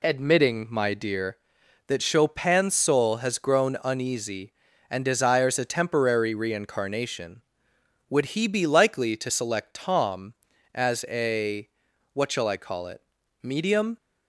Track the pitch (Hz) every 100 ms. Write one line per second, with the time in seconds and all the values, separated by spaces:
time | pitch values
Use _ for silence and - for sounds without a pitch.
0 | 170 139 143 165 135 113 110 113 104 101
1 | 107 98 95 - _ _ _ _ - 135
2 | - 160 151 - 180 180 196 - - 135
3 | 113 113 127 117 - 135 131 135 131 131
4 | 127 120 104 98 98 _ _ _ _ 127
5 | 131 127 127 127 131 127 123 - 175 151
6 | 127 117 113 107 113 104 104 - 98 107
7 | 120 - 85 104 _ _ _ _ _ _
8 | _ 139 139 214 226 202 165 156 214 -
9 | 117 107 123 - 120 110 _ - - 180
10 | 110 92 98 _ _ _ _ - 127 120
11 | - 117 117 110 104 104 104 _ _ _
12 | _ 135 139 - 110 98 - 90 90 -
13 | _ _ _ _ 123 139 180 208 220 226
14 | _ _